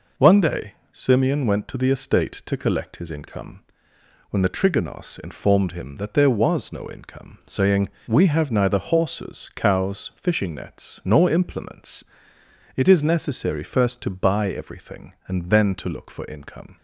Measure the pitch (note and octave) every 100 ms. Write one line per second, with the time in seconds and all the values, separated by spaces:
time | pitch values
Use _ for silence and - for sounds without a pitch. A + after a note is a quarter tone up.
0 | _ _ C#3 G3+ F3 A#2 - _ _ -
1 | - B2+ C3 D3 B2 G2+ - - C3 C3+
2 | - F#2+ D#2+ - - C3 A#2 F2+ - -
3 | E2 D2 D2 - G#1+ - _ _ _ _
4 | _ _ _ G2 F#2 - F#3+ C#3+ D#2+ G1+
5 | - - F2+ - G#2 G2 F#2 F2 C2+ C#2
6 | G#2 - C#3+ A2 B2+ F3 - B1 G#1+ -
7 | - - - - - - G2 G2 G2 _
8 | - A2+ F#3 D3+ D3 A2 G2 F#2+ - E3
9 | E3 - - - - - G#2+ F#2+ F#2+ G2+
10 | - _ - E3+ F#2 C#2+ G1+ - - -
11 | F#2 A2 - F3+ F3 - - - - -
12 | - _ _ _ _ _ _ - C#3 F3+
13 | D3 E3 - B2 F2+ D#2 D2+ C3 B2 -
14 | - F#2 F#2+ G#2 G2+ D2+ - - - -
15 | - _ - F#2 E2+ G#2+ G#2 F#2 F#2 C#2+
16 | - - - D2+ C#2+ - - -